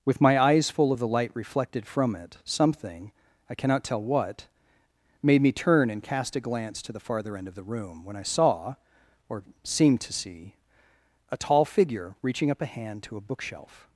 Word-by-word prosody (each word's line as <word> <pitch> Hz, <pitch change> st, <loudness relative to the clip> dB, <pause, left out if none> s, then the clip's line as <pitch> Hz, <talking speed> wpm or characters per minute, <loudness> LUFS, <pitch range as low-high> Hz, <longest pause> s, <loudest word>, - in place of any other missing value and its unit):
With 135 Hz, 0 st, 0 dB
my 135 Hz, -1 st, +7 dB
eyes 145 Hz, +3 st, +6 dB
full 145 Hz, -3 st, +2 dB
of 130 Hz, -, 0 dB
the 120 Hz, -, -1 dB
light 120 Hz, +1 st, 0 dB
reflected 120 Hz, +1 st, -4 dB
from 130 Hz, -3 st, -1 dB
it, 85 Hz, -1 st, -16 dB
something, 145 Hz, -, -1 dB, 0.4 s
I -, -, -7 dB
cannot 135 Hz, 0 st, 0 dB
tell 120 Hz, -4 st, -3 dB
what, 135 Hz, +6 st, -2 dB, 0.8 s
made 140 Hz, -1 st, +6 dB
me 135 Hz, -, +7 dB
turn 160 Hz, -, +4 dB
and 105 Hz, -1 st, -8 dB
cast 135 Hz, +2 st, -4 dB
a -, -, -2 dB
glance 115 Hz, -3 st, -6 dB
to 120 Hz, -, -11 dB
the 110 Hz, -, -12 dB
farther 110 Hz, -1 st, -6 dB
end 95 Hz, 0 st, -11 dB
of 95 Hz, -, -17 dB
the 100 Hz, -, -13 dB
room, 95 Hz, -6 st, -9 dB
when 100 Hz, +1 st, -13 dB
I 100 Hz, -, -11 dB
saw, 100 Hz, -, +2 dB, 0.5 s
or -, -, -8 dB, 0.2 s
seemed 140 Hz, -7 st, +4 dB
to -, -, -10 dB
see, 90 Hz, 0 st, -8 dB, 0.8 s
a -, -, -4 dB
tall 145 Hz, +1 st, +4 dB
figure 120 Hz, -, 0 dB
reaching 130 Hz, +3 st, 0 dB
up 140 Hz, -, -3 dB
a 165 Hz, -, -3 dB
hand 110 Hz, -5 st, -11 dB
to 110 Hz, -, -12 dB
a -, -, -10 dB
bookshelf. 120 Hz, +6 st, -10 dB
120 Hz, 200 wpm, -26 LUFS, 105-140 Hz, 0.8 s, my